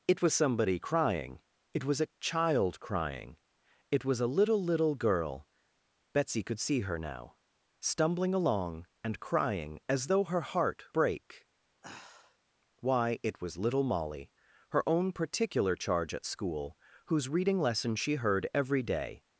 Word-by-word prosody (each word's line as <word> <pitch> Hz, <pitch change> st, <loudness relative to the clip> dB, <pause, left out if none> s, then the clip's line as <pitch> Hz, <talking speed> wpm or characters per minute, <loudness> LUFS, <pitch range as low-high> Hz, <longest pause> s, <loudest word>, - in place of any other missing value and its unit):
It 180 Hz, +1 st, +4 dB
WAS 170 Hz, -3 st, +5 dB
somebody 115 Hz, -, +3 dB
crying! 85 Hz, -, 0 dB, 0.3 s
It -, -, -2 dB
was 145 Hz, +2 st, +1 dB
a 155 Hz, -, +2 dB
child 160 Hz, -, +2 dB
crying. 80 Hz, -, -5 dB, 0.5 s
It 140 Hz, -3 st, +2 dB
was 135 Hz, -2 st, +1 dB
a 120 Hz, +1 st, +1 dB
little, 210 Hz, +4 st, +4 dB
little 160 Hz, -4 st, +2 dB
girl... 80 Hz, -, 0 dB, 0.6 s
Betsy 140 Hz, -6 st, +1 dB
could 115 Hz, +2 st, -5 dB
see 135 Hz, +1 st, +1 dB
her 90 Hz, -5 st, -3 dB
now... 70 Hz, -7 st, -10 dB, 0.4 s
stumbling 175 Hz, +4 st, +1 dB
along 90 Hz, -, 0 dB, 0.2 s
and 110 Hz, -3 st, -4 dB
crying 75 Hz, 0 st, -1 dB
as 135 Hz, 0 st, +1 dB
though 195 Hz, +1 st, +4 dB
her 175 Hz, -1 st, -1 dB
heart -, -, -1 dB
break. -, -, -1 dB, 1.4 s
Why, 120 Hz, -2 st, +2 dB
it 110 Hz, -, -3 dB
was 90 Hz, -1 st, -6 dB
little 120 Hz, +8 st, +1 dB
Molly, 75 Hz, -, -3 dB, 0.4 s
her -, -, +1 dB
own 180 Hz, +3 st, +2 dB
particular 165 Hz, -, +1 dB
charge 85 Hz, -4 st, -1 dB
at -, -, -7 dB
school, 75 Hz, -3 st, -5 dB, 0.3 s
whose 150 Hz, -5 st, 0 dB
reading 185 Hz, +4 st, +2 dB
lesson 115 Hz, -5 st, +1 dB
she 150 Hz, +7 st, +1 dB
heard 100 Hz, -8 st, +1 dB
every 140 Hz, -1 st, +2 dB
day. 115 Hz, -, -4 dB
125 Hz, 145 wpm, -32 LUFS, -, 1.4 s, WAS